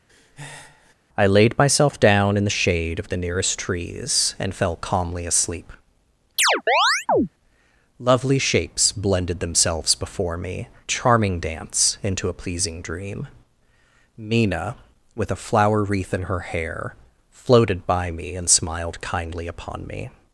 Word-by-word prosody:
I 100 - +4
laid 105 +4 +4
myself 140 0 +4
down 100 0 +4
in 100 - 0
the - - -1
shade 85 -5 0
of - - -9
the 95 - -4
nearest 90 +1 -2
trees 85 -3 -1
and - - -5
fell - - -2
calmly 90 -1 -4
asleep. 85 - 0 2.2
Lovely 130 +2 +2
shapes 135 - +2
blended 90 -4 -3
themselves 80 -1 +3
before 85 -1 -6
me 90 +7 -9 0.2
charming 105 -8 +1
dance 80 -2 +1
into 95 -2 -3
a 90 - -5
pleasing 85 -2 -5
dream. 100 - -10 0.9
Mina 110 -7 -2 0.4
with - - -5
a - - -3
flower 105 0 +1
wreath 100 -1 -4
in 95 -2 -3
her 90 -1 -5
hair 85 -1 -7 0.4
floated 115 -7 +2
by 90 -1 -2
me 90 +2 -10
and 90 -2 -9
smiled 85 +2 +3
kindly 85 0 -7
upon 85 - -12
me. - - -11
90 Hz, 125 wpm, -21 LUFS, 85-105 Hz, 2.2 s, I